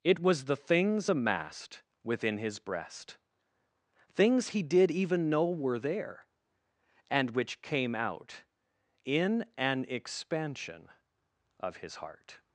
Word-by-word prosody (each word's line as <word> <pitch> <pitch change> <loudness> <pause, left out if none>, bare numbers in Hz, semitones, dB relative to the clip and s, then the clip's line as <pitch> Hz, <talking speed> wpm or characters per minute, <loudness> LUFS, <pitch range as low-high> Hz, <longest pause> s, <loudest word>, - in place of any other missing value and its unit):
It 180 +2 +5
was 175 -6 +3
the 140 +1 +1
things 180 +8 +2
amassed 110 - -1 0.2
within 115 -2 -1
his 105 -1 -5
breast, - - -9 0.9
things 235 +6 +4
he 210 -1 -1
did 180 +3 +5
even 180 -4 +1
know 155 +3 +3
were 135 -8 -1
there, - - -5 0.8
and 135 -4 +2
which 125 0 -3
came 130 -6 -1
out 110 -7 -6 0.6
in 185 - +1
an 130 -1 0
expansion 125 - -6 0.7
of - - -7
his - - -12
heart. - - -15
145 Hz, 120 wpm, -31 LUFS, 120-180 Hz, 0.9 s, It